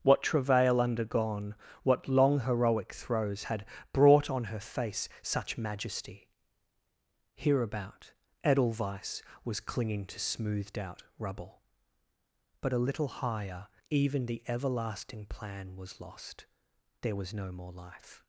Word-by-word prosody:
What 135 0 +7
travail 130 -3 +5
undergone, 110 -3 -1 0.3
what 130 -1 +3
long 135 +1 +6
heroic 120 -4 +1
throes, 110 -3 -2
had 110 -2 -4 0.3
brought 145 +1 +9
on 130 -3 -1
her 110 0 -6
face 110 +1 -3
such - - -2
majesty! 105 -2 -6 1.1
Hereabout 115 -9 -1 0.3
edelweiss 115 -8 +1 0.2
was - - -2
clinging 110 -4 -3
to - - -11
smoothed 105 -2 -1
out 95 -3 -9 0.2
rubble; - - -8 1.0
but 135 - -1
a - - +3
little 140 +4 0
higher, 105 -8 -5 0.2
even 140 -3 +2
the 120 -1 -5
everlasting 120 -3 -3
plan 100 -3 -10
was 95 0 -12
lost, - - -13 0.6
there 115 -4 -2
was 100 0 -6
no 100 -3 -6
more 90 0 -11
life. 90 -1 -16
115 Hz, 120 wpm, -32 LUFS, 100-130 Hz, 1.1 s, brought